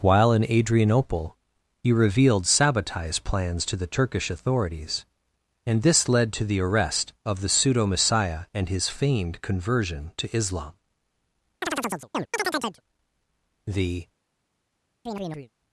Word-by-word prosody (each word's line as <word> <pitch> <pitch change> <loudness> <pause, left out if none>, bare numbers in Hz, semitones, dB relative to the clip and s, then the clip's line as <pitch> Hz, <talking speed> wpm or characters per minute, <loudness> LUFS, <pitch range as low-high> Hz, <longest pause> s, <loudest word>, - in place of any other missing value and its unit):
While 100 +4 +6
in 110 -1 +4
Adrianople 115 -5 +1 0.4
he 120 - +1
revealed 115 -2 +4
Sabbatai's 90 - +2
plans 85 -3 -3
to 90 - -2
the 90 -3 -6
Turkish 105 -5 -2
authorities, 85 -7 -3 0.6
and 110 -2 0
this 165 -5 +6
led 120 -3 +3
to 110 - -3
the 105 -2 -1
arrest 100 +4 0
of 100 -3 -4
the 100 - -4
pseudo 120 +3 +4
Messiah 95 -3 +2
and 100 -3 -4
his 90 -1 -1
feigned 120 -12 -2
conversion 90 -6 -3
to - - -5
Islam. 90 -8 -3 2.9
The 90 -4 -4
100 Hz, 105 wpm, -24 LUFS, 90-115 Hz, 2.9 s, While